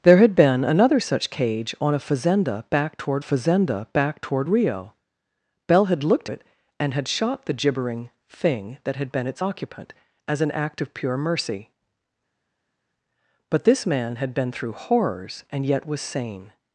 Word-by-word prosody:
There 175 0 +11
had 225 +1 +8
been 130 -7 +6
another 225 - +5
such - - -1
cage 115 -4 -3
on 150 0 +1
a 145 - 0
fazenda 145 - 0
back 150 +1 0
toward 140 0 -3
fazenda 145 - 0
back 145 +1 0
toward 135 +2 -2
Rio. 170 - 0 0.7
Bell 185 +4 +6
had 175 -6 0
looked 150 - +2
it, - - -9 0.4
and 145 -3 -1
had 140 -2 -2
shot 230 - -1
the - - -2
gibbering 125 -3 -2 0.2
Thing 125 - -2
that 135 - -3
had 140 -2 -5
been 130 -2 -3
its 130 +7 -6
occupant, 195 +1 -7 0.3
as 150 +1 -2
an 155 - +2
act 150 0 -4
of 145 - -7
pure 130 -3 -3
mercy. 145 -9 -3 1.8
But 155 +6 0
this 245 +1 +5
man 120 -8 -2
had 130 0 -5
been 125 -2 -2
through 120 -2 -6
horrors 110 - -2
and 135 -1 -4
yet 140 +1 0
was 150 -2 -5
sane. 110 -8 -7
140 Hz, 170 wpm, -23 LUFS, 125-170 Hz, 1.8 s, There